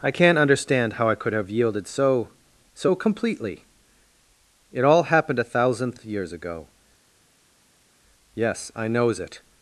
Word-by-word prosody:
I 140 - +1
can't 175 +3 +5
understand 140 -5 +3
how 115 0 +1
I 110 - +2
could 110 - -4
have 105 -3 -3
yielded 110 -3 -1
so 130 -5 0 0.4
so 185 - +1
completely." 205 - -3 1.1
"It 125 - -3
all 155 +5 +7
happened 155 -6 +2
a - - +2
thousandth 120 0 -2
years 100 -5 -7
ago." 85 -2 -11 1.7
"Yes, - - -4
I 110 -1 -5
knows 115 -3 0
it. - - -12
120 Hz, 135 wpm, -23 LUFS, 110-140 Hz, 1.7 s, all